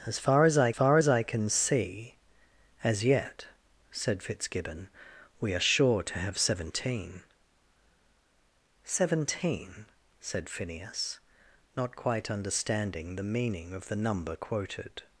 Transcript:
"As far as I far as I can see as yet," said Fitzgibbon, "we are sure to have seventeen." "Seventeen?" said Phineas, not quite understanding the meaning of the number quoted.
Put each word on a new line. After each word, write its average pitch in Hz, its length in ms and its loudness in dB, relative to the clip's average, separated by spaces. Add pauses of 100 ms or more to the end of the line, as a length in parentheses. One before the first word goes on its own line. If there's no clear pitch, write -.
"As 110 120 -4
far 139 280 6
as 156 120 6
I 123 140 6
far 135 280 6
as 156 120 6
I 120 140 6
can 110 280 0
see 110 640 0 (680)
as 110 200 0
yet," 123 420 2 (460)
said 101 300 -4
Fitzgibbon, 87 680 -8 (500)
"we 104 140 0
are 87 60 0
sure 120 440 4
to - 160 -6
have 95 180 -4
seventeen." 90 840 -4 (1600)
"Seventeen?" 156 1040 0 (340)
said - 300 -6
Phineas, 87 720 -8 (580)
not 123 180 -4
quite 113 340 -2
understanding 98 880 -2
the 98 80 -6
meaning 101 500 -2
of 95 140 -10
the 107 80 -4
number 95 400 -2
quoted. - 680 -6 (160)